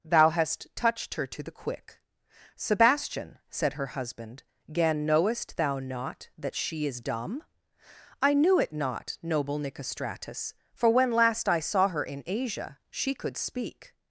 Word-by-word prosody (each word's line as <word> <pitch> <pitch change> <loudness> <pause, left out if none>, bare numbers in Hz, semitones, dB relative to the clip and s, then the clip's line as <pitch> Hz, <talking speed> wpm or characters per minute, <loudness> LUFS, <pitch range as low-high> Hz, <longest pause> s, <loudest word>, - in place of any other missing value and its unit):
Thou 160 -1 +8
hast 160 -1 0
touched 230 -1 +1
her - - -2
to - - -8
the - - -10
quick, - - -8 0.5
Sebastian," 230 +7 +3
said 150 -4 0
her 140 -2 -4
husband;" 125 -1 -8 0.3
gan 160 -2 +2
knowest 170 +10 +2
thou 140 -4 +1
not 130 -1 -7
that - - -5
she 155 -2 -1
is 125 -4 -5
dumb?"" 185 - -4 0.8
I 285 +1 +6
knew 335 +6 +6
it - - 0
not, 135 -4 -3
noble 150 -3 -1
Nicostratus; 140 -2 -5 0.2
for 235 - +4
when 255 +2 +5
last 230 -1 +4
I 170 - +4
saw 190 +4 +3
her 155 -5 -1
in 140 0 -8
Asia 205 - -4
she 270 - -1
could - - -6
speak." 250 -1 -5
160 Hz, 155 wpm, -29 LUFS, 140-230 Hz, 0.8 s, Thou